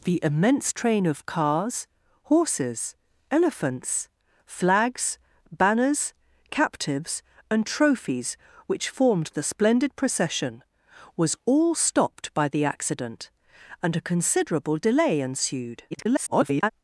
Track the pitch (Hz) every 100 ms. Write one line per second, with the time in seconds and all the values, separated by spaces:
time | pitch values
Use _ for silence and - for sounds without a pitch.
0 | - 170 156 147 202 277 - - 233 214
1 | 175 143 - - 151 151 214 - - _
2 | _ _ - 311 330 - 127 117 - -
3 | _ _ _ 302 349 - 139 127 - -
4 | - _ _ _ _ - 180 196 240 -
5 | - - _ _ _ 160 190 226 269 294
6 | - _ _ _ _ - 311 - - 143
7 | 165 - _ - _ 220 214 - 302 254
8 | - 127 123 - - - - - - -
9 | 262 185 156 - - - 208 240 277 -
10 | 262 - 175 - 135 113 _ _ _ -
11 | - - 160 - - 285 330 320 - -
12 | 175 - - - 147 151 143 - - 147
13 | 120 113 - _ _ - - - 170 165
14 | - 175 - 370 370 156 156 156 220 262
15 | 320 156 131 131 - 135 120 117 _ -
16 | 214 277 - - - 285 214 _